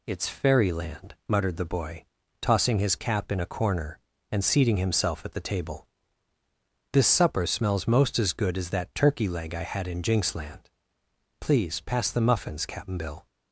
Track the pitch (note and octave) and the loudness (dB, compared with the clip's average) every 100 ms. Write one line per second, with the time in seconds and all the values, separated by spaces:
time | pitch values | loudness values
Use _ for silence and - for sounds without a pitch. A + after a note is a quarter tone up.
0 | - F#2+ - - C#3 C3+ G2 E2 E2 C#2+ | -6 -6 -6 0 4 4 4 0 -6 -8
1 | - - - G#2 F#2+ E2+ E2+ F2+ D#2+ E2 | -14 -16 0 2 2 -2 -2 -2 -4 -10
2 | _ _ _ _ - A2+ - G#2+ G2 - | _ _ _ _ 2 4 4 2 0 -2
3 | - G#2+ - F#2+ F2 - G#2+ F2+ D#2 - | 0 -2 -2 -4 -4 -2 0 0 -4 -10
4 | _ _ _ G#2 - D3 B2 G2+ F#2 - | _ _ _ -2 2 4 4 2 0 0
5 | F2+ D#2 - F#2+ - F#2+ E2+ D#2+ _ _ | -2 -4 -8 -8 -4 -4 -4 -10 _ _
6 | _ _ _ _ _ _ _ _ _ C#3 | _ _ _ _ _ _ _ _ _ 2
7 | - - F3 - F2 - A2 G2+ - A#2+ | 4 4 4 2 -2 0 0 2 2 4
8 | C#3+ - G2 - G2 F2+ F2 F#2+ E2+ - | 4 2 -2 0 -2 0 -2 -4 -4 2
9 | C#3+ C#3 G2+ E2+ E2 E2 E2+ G2+ F2+ F2 | 2 2 -2 -2 -6 -8 -6 -6 -4 -2
10 | F2 A2 F#2+ E2+ D2+ - _ _ _ _ | 2 2 0 -6 -10 -14 _ _ _ _
11 | _ _ _ _ - C#3 E2+ - - B2 | _ _ _ _ 2 2 2 -6 -4 -2
12 | - A#2+ A2+ A#2 - D2+ - - - F#2 | -2 0 2 2 -2 -8 -8 -8 -6 -6
13 | D#2 D2+ _ _ _ | -6 -10 _ _ _